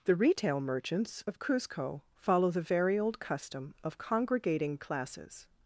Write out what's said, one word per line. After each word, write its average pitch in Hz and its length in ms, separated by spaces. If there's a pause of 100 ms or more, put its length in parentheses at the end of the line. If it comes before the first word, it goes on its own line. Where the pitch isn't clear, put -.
The 185 100
retail 190 440
merchants 139 680
of 202 120
Cuzco 143 640 (120)
follow 180 360
the 175 100
very 180 360
old 214 220
custom 139 640
of 160 140
congregating 185 800
classes. - 720 (180)